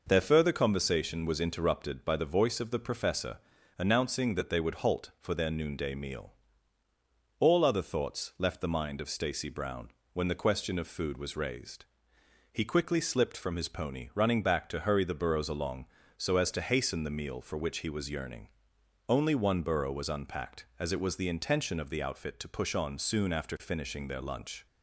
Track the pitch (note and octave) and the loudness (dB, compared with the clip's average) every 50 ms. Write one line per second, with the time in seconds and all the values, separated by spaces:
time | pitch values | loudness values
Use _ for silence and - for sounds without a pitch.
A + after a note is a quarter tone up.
0 | _ - F#2+ F#2+ - - D3 D#3+ E3 F3 - - C#3 A2 G2+ F2+ - - F2 D#2+ | _ 6 4 4 6 8 6 8 8 6 4 4 4 4 4 2 2 2 2 2
1 | D#2 - - E2 E2 D#2+ D#2+ D2+ E2+ E2+ - - E2 E2 D2+ - - D2 C#2 C2 | 0 -2 -4 -4 -2 0 0 0 0 -2 0 2 2 2 2 2 -2 -8 -8 -4
2 | - - D#2+ D2+ D#2+ C#2 D#2+ F#2+ A2 A#2+ - - A#2+ A2 - A2+ - - B2 - | -2 -2 0 0 0 2 4 4 4 4 2 -4 -4 -4 -4 -4 -4 -4 -4 0
3 | - F2+ D#2+ - - A#1+ A1 - _ _ _ _ _ _ _ - F2+ G2 A2 B2 | 0 0 0 0 -6 -8 -10 -12 _ _ _ _ _ _ _ 0 2 4 4 4
4 | C3 B2+ - - B2+ A#2+ F#2+ F2 - - - E2+ D#2+ E2 D#2+ - - - D#2+ - | 4 0 0 0 0 0 2 0 0 0 0 0 0 0 -2 0 0 0 0 0
5 | - - _ _ _ - E2+ D#2 D#2+ D#2+ D#2+ D#2 D#2 D2 C#2+ C#2 C#2+ C#2 C#2 C#2 | -4 -16 _ _ _ -4 -2 -2 0 -2 -2 -2 -4 -4 -4 -4 -4 -4 -4 -6
6 | C#2+ C#2 C2 A#1 G1+ G1+ _ _ _ _ _ _ _ _ _ _ _ _ _ _ | -6 -6 -8 -10 -12 -16 _ _ _ _ _ _ _ _ _ _ _ _ _ _
7 | _ _ _ _ _ _ _ _ C3 D#3 F3 F3 E3 C#3 A2 F#2+ E2+ - - D#2 | _ _ _ _ _ _ _ _ 6 6 6 8 6 4 4 2 -2 -2 -2 -2
8 | C#2+ A#1+ - - - - _ - F#2 F2+ - - - E2+ E2 D#2+ D#2 D2 C#2+ C#2+ | -2 -2 -4 -8 -10 -10 _ 0 0 0 0 0 -4 -2 0 0 -2 -2 -4 -8
9 | D2 - - - E2 D2+ C#2+ - - D2 - D2+ C#2 C2+ B1+ A#1+ A1+ - - _ | -8 -8 -4 -4 -2 -2 -2 -4 -6 -6 -6 -6 -6 -6 -6 -10 -12 -14 -20 _
10 | _ _ _ F2 F2+ F2 E2+ - - A2+ G2+ - - - F#2+ F2 D#2+ - - - | _ _ _ 0 0 0 0 2 2 2 2 2 -2 -2 -2 -2 -4 -6 -4 -4
11 | E2 D2+ C#2 B1+ C#2+ C#2+ - D#2 D2+ C2+ B1 A#1+ - - - - - _ _ _ | -4 -4 -2 -6 -8 -8 -4 -4 -4 -4 -6 -8 -12 -16 -18 -18 -20 _ _ _
12 | _ _ _ _ _ _ _ _ _ _ _ - G#2+ - - E3+ E3+ - E3+ E3 | _ _ _ _ _ _ _ _ _ _ _ -4 -2 2 2 0 2 2 0 0
13 | E3 - - B2+ A#2 - - - - F#2 E2+ F2 E2 - - - D#2+ C#2+ C2 C2 | 0 0 2 2 2 2 0 -6 -4 -2 -2 -2 -4 -4 -4 -6 -6 -4 -4 -8
14 | A#1+ B1+ - G2+ G#2+ A#2 A#2 A2+ G2+ F#2+ F2 D#2+ - - - E2+ - G#2 G#2 G2 | -10 -4 2 2 4 4 4 4 4 4 2 2 0 -4 -6 -2 2 4 4 4
15 | F#2+ E2+ E2+ D2 E2+ E2+ D#2+ D#2 D2+ - D2+ D2 D2 C2+ C2 C2 B1+ _ _ _ | 4 2 0 0 2 2 2 2 0 -2 -2 -2 -2 -4 -4 -8 -12 _ _ _
16 | - _ _ _ - - F#2 F2+ F2+ - - G2 E2+ - G2 F#2 F2 - - E2 | -20 _ _ _ 0 2 4 4 4 2 -2 -4 -2 0 0 2 2 0 -2 -2
17 | D#2 D2+ D2 D2+ D2 C#2 B1+ B1+ - - D#2 D2+ D#2+ D#2+ - - - E2 D2 D2 | -2 -2 -4 -4 -4 -4 -6 -8 -8 -6 -6 -2 -2 -2 -2 -2 -6 -4 -4 -4
18 | C#2+ C#2+ D2 C#2 C2 B1+ A#1+ A1+ G#1+ - _ _ _ _ _ _ _ _ _ _ | -6 -6 -6 -6 -6 -8 -10 -14 -14 -18 _ _ _ _ _ _ _ _ _ _
19 | _ - A#2 C#3 D3+ D#3 D#3 B2+ G2+ G2+ F#2+ F2+ D#2 E2 D#2+ D2 C#2 C2+ C2+ C#2+ | _ 2 2 4 4 2 2 2 2 2 2 2 2 2 2 2 0 0 -2 -4
20 | C#2+ D#2+ D#2 C#2+ C#2 - - C#2+ B1 - - - - _ _ - F2 E2 F#2+ D#2 | -4 -4 -4 -4 -6 -6 -8 -8 -8 -8 -12 -20 -20 _ _ -6 -4 -2 -2 0
21 | F#2 F#2 - - F#2+ F2+ E2+ E2 - - D3 D3+ - - F#2 D#2+ D2 C#2 D#2+ D2+ | 0 -2 -2 -2 -2 -2 -2 -2 0 0 0 0 0 -2 -4 -4 -4 -4 -4 -4
22 | C#2 C2+ C2+ - - - - _ - - - - G2 - - F#2+ D#2+ C#2+ C#2 C#2 | -4 -4 -6 -6 -10 -10 -10 _ -14 -10 -4 -4 -4 -2 -2 -2 -2 -4 -4 -6
23 | - - - G#2+ G2+ F#2 E2+ D#2+ - - E2 - - - F2+ D#2+ C#2+ - - D2 | -4 -2 0 0 2 2 0 -2 -2 -6 -8 -10 -6 -4 -4 -4 -4 -6 -6 -8
24 | C#2 C2+ C2+ C2 C2+ C#2 C2+ A#1 G#1+ - - - - _ _ _ | -6 -6 -6 -6 -6 -6 -8 -8 -8 -12 -14 -14 -16 _ _ _